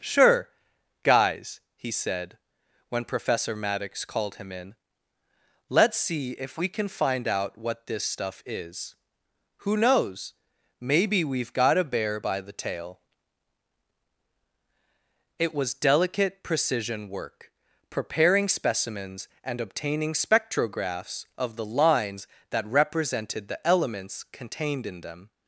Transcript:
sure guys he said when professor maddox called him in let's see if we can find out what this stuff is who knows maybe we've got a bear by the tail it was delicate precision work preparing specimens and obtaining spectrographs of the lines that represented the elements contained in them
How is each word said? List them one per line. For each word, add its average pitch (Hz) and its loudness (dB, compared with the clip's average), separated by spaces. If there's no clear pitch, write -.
sure 175 6
guys 101 4
he 120 -8
said 92 -4
when 120 -2
professor 117 0
maddox 101 -4
called 104 -4
him 95 -12
in 92 -12
let's 175 6
see 143 -4
if - -8
we 175 -2
can 208 -4
find 131 0
out 98 0
what 113 -4
this 110 -4
stuff - -6
is 90 -8
who 208 0
knows 208 2
maybe 180 2
we've 131 -2
got 131 6
a 180 4
bear 110 0
by 104 -2
the 98 -10
tail 90 -8
it 165 0
was 135 -2
delicate 175 2
precision 113 -2
work 92 -10
preparing 180 2
specimens 101 -4
and 120 -6
obtaining 151 -4
spectrographs 104 -2
of 117 -4
the 113 -6
lines 113 2
that 113 -2
represented 123 0
the 101 -6
elements 120 0
contained 135 -6
in 90 -8
them 85 -12